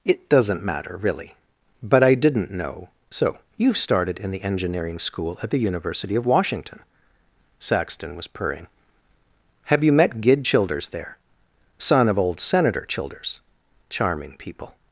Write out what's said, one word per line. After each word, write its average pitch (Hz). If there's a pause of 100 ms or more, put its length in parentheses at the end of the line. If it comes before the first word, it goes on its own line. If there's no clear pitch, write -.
"It -
doesn't 104
matter, 87
really. 92 (480)
But 127
I 131
didn't 123
know 87 (220)
So - (200)
you've 240
started 90
in 98
the 95
engineering 90
school 82
at 107
the 143
University 90
of 120
Washington," 123 (800)
Saxton 82
was 85
purring. 80 (1000)
"Have 147
you 156
met 143
Gid 131
Childers 90
there - (600)
son 127
of 98
old 90
Senator 170
Childers - (480)
charming 76
people." - (140)